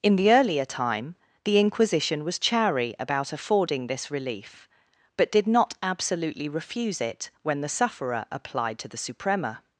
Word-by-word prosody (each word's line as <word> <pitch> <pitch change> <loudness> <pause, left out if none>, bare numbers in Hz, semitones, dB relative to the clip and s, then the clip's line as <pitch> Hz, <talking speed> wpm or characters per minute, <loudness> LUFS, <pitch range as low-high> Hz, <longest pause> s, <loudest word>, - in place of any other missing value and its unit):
In 205 -1 +6
the 195 +3 +6
earlier 210 - +6
time 125 +3 -3 0.3
the 205 0 +5
Inquisition 200 -8 +2
was 175 +2 -3
chary 195 - +2
about 140 0 -2
affording 155 - 0
this 130 +2 -5
relief, 130 -8 -7 0.5
but - - +2
did 210 0 +4
not 235 +1 +4
absolutely 170 -5 -2
refuse 190 +6 -4
it 115 0 -5
when 150 -2 -2
the 150 - -3
sufferer 130 - -1
applied 115 -4 -5
to - - -9
the 115 - -14
Suprema. 155 - -3
155 Hz, 155 wpm, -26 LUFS, 130-205 Hz, 0.5 s, In